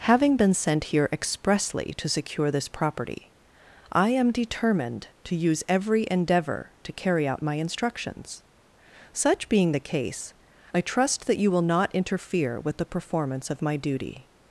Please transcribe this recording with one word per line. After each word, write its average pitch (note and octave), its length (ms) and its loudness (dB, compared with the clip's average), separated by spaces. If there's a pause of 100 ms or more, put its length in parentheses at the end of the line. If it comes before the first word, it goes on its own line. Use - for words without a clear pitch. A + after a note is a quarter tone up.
Having C4+ 320 6
been G3 180 6
sent D3+ 300 0
here D3 260 2
expressly - 840 -2
to - 120 -6
secure D3 400 -2
this C#3+ 180 -2
property, - 640 -6 (600)
I F#3+ 180 2
am B3 220 2
determined G#3 800 0 (160)
to F3+ 100 -2
use D#3+ 340 2
every A3 400 2
endeavor F3 640 0 (100)
to - 100 -14
carry E3 360 0
out C3+ 160 -4
my D3+ 120 -2
instructions. - 880 -6 (720)
Such - 340 0
being F3+ 260 4
the C#3+ 60 0
case, - 540 -6 (400)
I F3+ 80 2
trust - 460 0
that A3 100 2
you G3+ 140 4
will F3+ 100 2
not E3+ 320 2
interfere F3 680 -2
with D3+ 180 -4
the E3+ 80 -2
performance D3 680 -4
of C#3+ 100 -6
my D3+ 160 -2
duty." - 540 -6 (180)